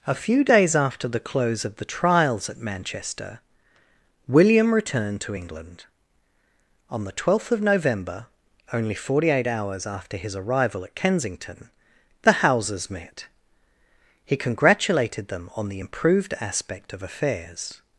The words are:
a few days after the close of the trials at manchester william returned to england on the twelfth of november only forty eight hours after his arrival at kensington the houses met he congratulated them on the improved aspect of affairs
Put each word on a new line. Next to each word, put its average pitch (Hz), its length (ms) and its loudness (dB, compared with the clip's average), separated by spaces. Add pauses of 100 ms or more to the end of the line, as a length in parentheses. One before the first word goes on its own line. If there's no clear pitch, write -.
a 135 80 0
few 262 280 2
days 202 320 6
after 135 320 2
the 120 120 -2
close 117 440 -2
of 101 120 -6
the - 100 -10
trials 160 640 2
at - 80 -12
manchester 101 840 -10 (880)
william 220 460 6
returned 107 480 -2
to 104 140 -6
england 85 540 -12 (1000)
on 110 140 -6
the 95 80 -8
twelfth - 400 0
of 226 100 2
november 120 680 0 (460)
only 110 220 -2
forty 156 340 0
eight 127 200 2
hours 101 380 -4
after 101 300 -8
his 95 200 -8
arrival 104 480 0
at - 100 -18
kensington 123 760 -2 (520)
the 202 240 4
houses 107 420 0
met - 380 -12 (1000)
he 139 120 0
congratulated 131 960 2
them 87 280 -8
on 104 140 -4
the 95 100 -10
improved 185 600 0
aspect - 520 -8
of 95 80 -10
affairs 90 800 -6 (180)